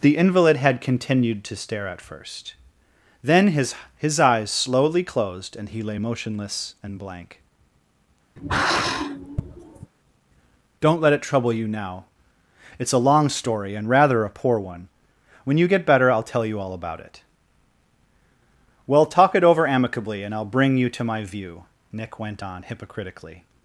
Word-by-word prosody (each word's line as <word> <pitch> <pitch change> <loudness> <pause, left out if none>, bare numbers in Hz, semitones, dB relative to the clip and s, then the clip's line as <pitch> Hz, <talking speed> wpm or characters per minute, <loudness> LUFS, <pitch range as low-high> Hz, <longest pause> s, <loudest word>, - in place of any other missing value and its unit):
The 145 +1 +5
invalid 175 -3 +5
had 135 -3 +1
continued 125 -4 -1
to 110 - -11
stare 100 0 -8
at 90 -3 -12
first; - - -15 0.7
then 180 +6 +5
his 140 -9 -1 0.2
his 150 +1 -1
eyes 115 -9 +3
slowly 135 - +1
closed 95 - -6
and 105 -1 -11
he 110 +2 -10
lay 105 -1 -7
motionless 105 -2 -7
and 100 -2 -13
blank. 90 -3 -16 3.4
"Don't 160 +1 +3
let 150 -2 +5
it 145 - 0
trouble 125 -5 0
you 115 0 -5
now; 100 -3 -9 0.7
it's 125 +2 -3
a 130 0 +2
long 145 +1 +5
story 105 -6 -4
and 105 +1 -8
rather 130 -2 +4
a 105 - -7
poor 120 +1 -1
one; 90 -2 -13 0.6
when 140 +4 +1
you 175 - +4
get 195 -1 +1
better 130 -5 +5
I'll 110 -3 +1
tell 115 0 -3
you 110 -1 -6
all 95 -1 -9
about 90 - -10
it. - - -22 1.7
Well 145 +3 +5
talk 180 +6 +4
it 195 - +3
over 165 -1 +6
amicably 120 -6 -2
and 105 +1 -9
I'll 110 0 -6
bring 130 +5 +2
you 125 -1 +1
to 120 - -8
my 110 -2 -5
view," 90 -3 -13 0.3
Nick 110 +1 -12
went 105 -2 -10
on 90 -2 -12
hypocritically. - - -14
120 Hz, 155 wpm, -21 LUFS, 105-145 Hz, 3.4 s, over